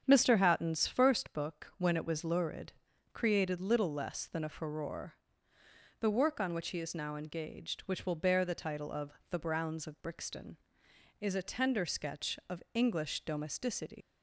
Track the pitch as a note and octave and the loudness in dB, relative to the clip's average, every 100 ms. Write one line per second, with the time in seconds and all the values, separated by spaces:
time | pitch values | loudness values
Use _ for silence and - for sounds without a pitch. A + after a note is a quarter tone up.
0 | - C4+ - G#3+ F#3+ E3+ E3 D#3+ - - | 8 8 8 6 6 4 0 0 -2 4
1 | B3+ B3 - - D3 _ - - F3+ E3 | 4 4 -2 -6 -6 _ -20 0 2 2
2 | E3 D#3 D#3+ F3 E3 - - - _ _ | 0 -2 0 0 0 -4 -12 -16 _ _
3 | _ - A3+ G#3 F3+ F3+ F#3+ A#3 F#3 D3 | _ 0 2 4 2 0 2 2 2 -2
4 | A2 - - E3 D#3 - D#3 D3+ D3 E2+ | -6 -8 -6 -4 -4 -6 -6 -4 -4 -6
5 | A2+ - _ _ _ _ - - - _ | -8 -14 _ _ _ _ -20 -20 -20 _
6 | A3 G#3 D4+ - F3+ E3+ - E3+ E3 E3 | 0 4 2 0 -2 -2 -4 -6 -6 -6
7 | D3+ D3+ D3+ E3 D#3 - E3 - - F#3 | -6 -6 -6 -6 -8 -10 -10 -10 -6 -4
8 | - D#3+ F#3 F#3 F3 E3+ D#3+ D3+ D3 D3+ | -2 0 4 4 2 -2 -4 -4 -4 -4
9 | C#3+ - _ F3 D#3+ D#3+ D#3+ D#3+ D#3 D3 | -6 -10 _ -4 -2 -2 -2 -4 -8 -8
10 | E3 - - - - E3+ _ _ _ - | -10 -8 -10 -10 -10 -16 _ _ _ -20
11 | - _ G#3 F#3+ F3+ - C4 A#3 F3 - | -20 _ -2 -2 -4 0 2 2 -2 -4
12 | D3 D3+ - - - F3 - A3+ B3 F3 | -6 -6 -6 -8 -8 -10 -4 2 2 2
13 | D3+ - - D3+ D3+ - B3 - - - | -2 -4 -4 -4 -4 -4 -4 -4 -8 -12
14 | _ _ | _ _